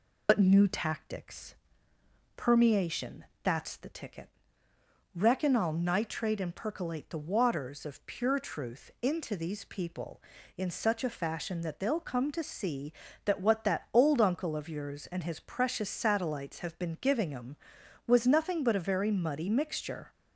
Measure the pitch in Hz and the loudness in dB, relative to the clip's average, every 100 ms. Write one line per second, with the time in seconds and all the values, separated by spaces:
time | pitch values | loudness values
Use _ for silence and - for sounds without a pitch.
0 | _ _ - 214 185 196 202 - 160 156 | _ _ 2 6 8 8 6 2 -2 -4
1 | _ 87 - - - - _ _ _ _ | _ -12 -10 -16 -18 -20 _ _ _ _
2 | _ _ _ - - 240 233 208 175 - | _ _ _ -2 4 6 6 4 0 -4
3 | 120 131 - _ 190 165 - - - - | -8 -12 -18 _ -2 -2 -4 -12 -14 -12
4 | 131 - - _ _ _ _ _ _ _ | -12 -12 -16 _ _ _ _ _ _ _
5 | _ 170 214 269 294 247 170 160 175 185 | _ 2 2 4 2 4 2 0 0 0
6 | 226 - 220 208 175 - 214 202 170 160 | -2 -4 -2 -2 -4 -4 -8 -6 -6 -6
7 | - 160 151 208 247 180 131 143 151 - | -6 -8 -2 2 2 2 -6 -8 -10 -12
8 | - - 247 277 - - 123 117 - _ | -16 -4 -2 -2 -4 -6 -6 -8 -18 _
9 | 247 330 - 180 165 208 - - 170 - | -2 -2 -4 -4 -4 -6 -8 -6 -6 -6
10 | - - - - - - 180 - 220 233 | -10 -12 -20 -20 -18 -6 -6 0 0 0
11 | 247 - 165 160 - 170 165 - 196 330 | -4 -2 -4 -4 -4 -4 -4 -4 -2 -2
12 | - 247 277 330 - - 185 139 147 - | -2 -2 0 -4 -6 -6 -4 -4 -6 -12
13 | - - - 196 185 220 202 170 - 226 | -20 -6 -2 2 2 2 2 -2 2 4
14 | 294 269 202 175 170 151 151 151 143 143 | 4 4 2 2 -2 -4 -4 -6 -6 -8
15 | - 180 160 156 - - 247 - 202 - | -6 -6 -4 -6 -10 -2 -2 0 -6 0
16 | 226 208 170 147 139 - 170 - 175 160 | 0 2 0 -4 -6 -8 -8 -4 -6 0
17 | 262 254 165 135 117 147 - - - - | 0 2 0 -4 -10 -14 -18 -20 -20 -14
18 | - 240 247 294 311 349 247 208 170 190 | 4 4 6 4 2 0 0 0 0 0
19 | 214 202 165 147 180 233 302 - - 127 | 0 0 0 -2 0 0 -2 -6 -8 -8
20 | - _ _ | -10 _ _